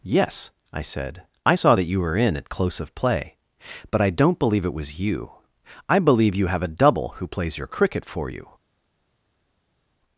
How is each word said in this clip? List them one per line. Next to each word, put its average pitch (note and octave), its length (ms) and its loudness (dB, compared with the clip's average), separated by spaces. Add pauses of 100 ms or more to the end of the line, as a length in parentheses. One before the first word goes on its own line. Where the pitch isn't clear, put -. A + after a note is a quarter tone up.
"Yes," - 460 0 (240)
I - 80 -6
said, C2+ 420 -8 (220)
"I D#3 100 4
saw E3+ 220 4
that F#2+ 140 4
you F2+ 160 0
were E2 160 0
in G#2+ 180 2
at C#2+ 140 -10
close - 300 -2
of D#2 140 -8
play. A#2+ 420 -2 (560)
But G#2 100 2
I G2 80 4
don't C#3 300 2
believe G#2 260 2
it D#2 80 -2
was D2 260 -8
you E2+ 320 -4 (580)
I E3+ 80 4
believe A2+ 380 4
you G2 100 2
have F2 160 -2
a F2+ 60 -2
double E2+ 500 0
who F#2 80 -6
plays E2+ 320 -6
your C#2 100 -8
cricket - 380 -2
for C#2+ 240 -6
you!" G1+ 220 -12 (1700)